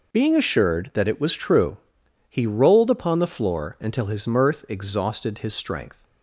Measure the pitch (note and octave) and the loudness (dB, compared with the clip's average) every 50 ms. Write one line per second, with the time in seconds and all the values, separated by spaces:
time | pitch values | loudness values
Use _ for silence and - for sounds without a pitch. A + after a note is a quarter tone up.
0 | _ _ - A3 C4 D#4 D#4+ D#4+ - - - B2 G#2 F2 E2 E2+ F#2+ - _ G#2+ | _ _ 0 2 2 4 2 2 0 2 2 2 4 4 2 -2 -4 -4 _ 0
1 | G2 G#2 - - C#3+ E3 - - - - F3+ B2 F2+ D2 - - _ _ _ _ | 0 0 0 -2 -2 -4 -4 -6 -2 2 4 4 4 2 -4 -12 _ _ _ _
2 | _ _ _ _ _ _ _ C3 A#2+ A2 G#2 A2 C3 E3 G3 A3+ A#3 A3+ B3 - | _ _ _ _ _ _ _ -4 -2 -2 0 4 4 6 6 6 4 2 0 -2
3 | - E3+ E3 E3+ E3+ E3+ - - A2+ F#2+ F2 D#2+ D2 D#2 - _ - G#2+ - C3+ | 0 -2 0 0 0 -2 -2 -2 -2 -2 -2 -2 -4 -8 -10 _ -8 -4 -4 -4
4 | A2 G2+ A2 G2+ - A#2 A2+ B2+ C3 C#3+ D#3 - - - A2 G2 G2+ G2+ G2+ G#2 | -4 -4 -4 -4 -4 -2 0 2 2 2 0 -4 -10 -10 -10 -8 -6 -4 -2 -2
5 | F#2 G#2+ G#2+ - - A#2 G#2 - - F2+ - - - - F#2+ C#2+ A#1 - - _ | -2 -2 -4 -4 -6 -6 -6 -4 -6 -6 -6 -6 -6 -6 -8 -8 -8 -14 -20 _
6 | _ _ _ _ | _ _ _ _